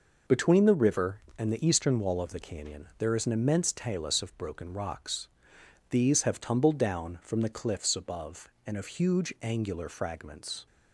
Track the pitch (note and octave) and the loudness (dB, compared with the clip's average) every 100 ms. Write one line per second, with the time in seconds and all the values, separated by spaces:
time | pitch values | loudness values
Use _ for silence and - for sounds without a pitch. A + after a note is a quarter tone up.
0 | _ _ _ B2+ - F3+ G#3 F#3 G#2+ F#2+ | _ _ _ 4 6 8 8 6 4 4
1 | F2+ G2+ - - A2 A2+ D#3+ D#3+ D3 B2 | -2 -4 -16 -4 -2 2 2 4 2 2
2 | G2 F2+ F2 F2 - D#2+ D2 D2 D2+ - | 0 -2 -4 -8 -10 -12 -10 -14 -16 -4
3 | A2+ A2+ B2 A2 B2+ E3 F3 - B2 F#2 | 0 2 0 2 2 2 0 -4 -6 -4
4 | D2+ - F#2+ - D#2+ D2 E2+ F#2+ G2 - | -2 -2 -4 -10 -10 -8 -10 -6 -6 -8
5 | - - - _ _ - - _ _ B2 | -8 -10 -10 _ _ -20 -20 _ _ 2
6 | B2+ D3 B2 - - B2 D3+ D3 A2 F2 | 4 2 0 -2 -2 4 4 4 0 0
7 | E2 F2 - A2+ A2 - A#2+ G2 - F#2+ | -6 -12 -4 -2 -2 -2 -4 -2 -2 -4
8 | F2 F2 D#2 F2 - _ - G#2 F#2+ - | -6 -8 -8 -14 -20 _ -8 -8 -8 -2
9 | F3 F3+ F3 - A2+ A2+ G#2 E2+ E2 - | 0 2 -2 -6 -4 -2 -2 -4 -8 -6
10 | F2 E2 D2+ D2+ - - - _ _ | -6 -6 -14 -14 -12 -12 -14 _ _